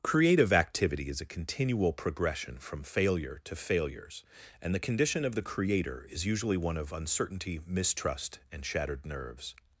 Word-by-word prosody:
Creative 165 +2 +7
activity 70 -1 +4
is 70 +2 -4
a - - -9
continual 95 - 0
progression 65 -4 -3
from 70 +2 -9
failure 90 +3 0
to - - -9
failures, - - -2 0.4
and 85 - -2
the 95 - +1
condition 150 +5 +2
of 130 -4 -1
the 110 - -1
creator 95 -2 -1
is 85 - -3
usually 105 -1 +1
one 85 -1 -1
of 75 -1 -5
uncertainty, 85 +2 -1
mistrust, 90 0 0
and - - -10
shattered 70 -1 -3
nerves. 70 -4 -9
90 Hz, 155 wpm, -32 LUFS, 75-105 Hz, 0.4 s, Creative